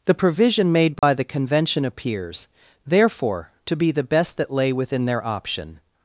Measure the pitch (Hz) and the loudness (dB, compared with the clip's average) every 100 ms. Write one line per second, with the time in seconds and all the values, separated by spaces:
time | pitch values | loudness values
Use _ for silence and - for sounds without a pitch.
0 | - 180 185 156 240 220 185 165 165 147 | 0 2 2 4 2 4 2 4 2 2
1 | 143 139 131 143 131 147 160 156 135 - | 0 2 -2 -4 0 0 0 -2 -4 -4
2 | 123 104 87 87 - _ _ _ - 180 | -6 -6 -8 -12 -18 _ _ _ 0 2
3 | 220 - 120 90 82 _ - 160 165 147 | 2 2 -2 -2 -8 _ -6 0 0 0
4 | 131 156 175 - 156 135 135 127 127 131 | 0 0 0 -4 -4 0 0 0 -2 -2
5 | 123 120 113 104 - - 80 82 _ _ | 0 -2 -4 -6 -6 -10 -10 -16 _ _